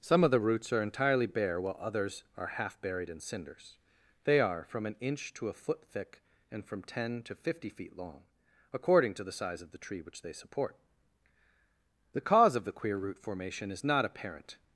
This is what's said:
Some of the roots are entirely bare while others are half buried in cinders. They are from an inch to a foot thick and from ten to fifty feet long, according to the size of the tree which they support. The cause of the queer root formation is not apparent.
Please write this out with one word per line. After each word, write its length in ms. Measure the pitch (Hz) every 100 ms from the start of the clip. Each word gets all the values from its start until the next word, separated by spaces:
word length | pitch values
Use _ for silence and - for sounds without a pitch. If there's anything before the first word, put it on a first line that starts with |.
Some 200 | - 170
of 80 | 160
the 80 | 123
roots 340 | 110 113 -
are 80 | 117
entirely 460 | 104 - 139 131 113
bare 340 | 113 98 85
while 160 | 95 -
others 440 | 110 107 101 - _
are 220 | - 90 -
half 240 | 101 -
buried 280 | 95 92 85
in 100 | 80
cinders. 580 | - 110 71 - - _ _ _ _ _
They 160 | - 147
are 260 | 107 85
from 220 | - 117 107
an 80 | -
inch 320 | 127 143 -
to 120 | - 110
a 60 |
foot 320 | - - -
thick 380 | - 104 95 - _ _ _
and 160 | 110
from 160 | - 101
ten 400 | - - 117 120
to 120 | 113
fifty 340 | 101 165 160 135
feet 260 | - 87
long, 280 | - 90 71 - _ _ _ _
according 400 | 131 - 180 120
to 100 | 95
the 80 | 92
size 300 | - 95 85
of 80 | 85
the 80 | -
tree 240 | - 95
which 220 | 80 -
they 100 | 85
support. 420 | - - - 135 - _ _ _ _ _ _ _ _ _ _ _ _ _
The 140 | 135 -
cause 280 | 214 226
of 100 | 123
the 60 | 90
queer 260 | - 107 101
root 220 | 98 92
formation 520 | - 95 92 - 101
is 120 | 92
not 200 | 139 143
apparent. 540 | 113 - 98 76 - - _